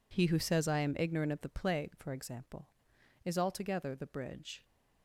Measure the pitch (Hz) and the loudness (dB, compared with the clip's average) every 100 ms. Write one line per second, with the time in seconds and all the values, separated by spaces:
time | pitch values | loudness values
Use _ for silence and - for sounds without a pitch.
0 | _ - 175 160 - 165 156 151 147 - | _ 4 6 4 4 2 4 2 2 2
1 | 165 160 151 147 143 - 196 160 147 - | 0 2 0 -2 -4 -2 0 0 -2 -8
2 | - 131 - 127 127 147 143 _ _ _ | -6 -6 -6 -10 -10 -12 -14 _ _ _
3 | - _ 180 175 185 185 196 190 139 135 | -20 _ -2 2 0 0 -2 -2 -2 -6
4 | 135 143 127 - 156 - _ _ _ _ | -6 -6 -6 -8 -12 -14 _ _ _ _